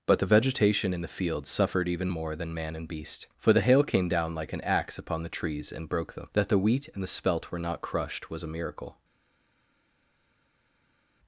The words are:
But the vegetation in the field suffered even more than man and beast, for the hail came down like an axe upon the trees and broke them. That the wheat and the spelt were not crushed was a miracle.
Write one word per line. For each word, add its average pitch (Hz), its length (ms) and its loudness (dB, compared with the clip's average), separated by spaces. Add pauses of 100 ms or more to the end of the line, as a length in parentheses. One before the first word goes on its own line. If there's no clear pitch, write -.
But 98 140 4
the 104 60 2
vegetation 107 680 4
in 87 80 -4
the 85 60 -6
field 80 380 -4
suffered 92 420 2
even 87 220 -2
more 80 280 -4
than 82 180 -6
man 80 220 -4
and 80 120 -8
beast, 78 400 -8 (100)
for - 160 4
the 104 80 6
hail 127 220 6
came 95 260 2
down 82 260 0
like 78 180 -4
an 90 80 -6
axe 90 360 0
upon 82 260 -4
the 82 60 -6
trees 76 440 -4
and 80 160 -8
broke 82 240 -2
them. - 200 -12
That 101 160 2
the 101 100 4
wheat 110 360 2
and 98 80 -4
the 92 40 -2
spelt - 440 0
were 87 80 -4
not 85 220 -2
crushed - 500 -4
was 80 120 -6
a 82 40 -6
miracle. 80 520 -6 (2250)